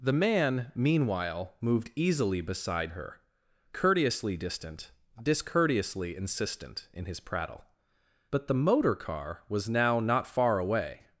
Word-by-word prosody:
The 130 +1 +2
man, 145 - +2
meanwhile, 95 - 0
moved 115 0 0
easily 145 - +1
beside 85 -2 -3
her, - - -12 0.5
courteously 140 - +2
distant, 85 -2 -7 0.3
discourteously 120 - +1
insistent 95 0 -4
in - - -10
his - - -7
prattle. - - -7 0.7
But 140 0 -1
the 135 - +2
motor 130 +3 +4
car - - -8
was 105 +1 -3
now 120 0 +4
not 120 +3 +2
far 120 -4 +2
away. 100 +5 -2
115 Hz, 125 wpm, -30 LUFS, 95-140 Hz, 0.7 s, motor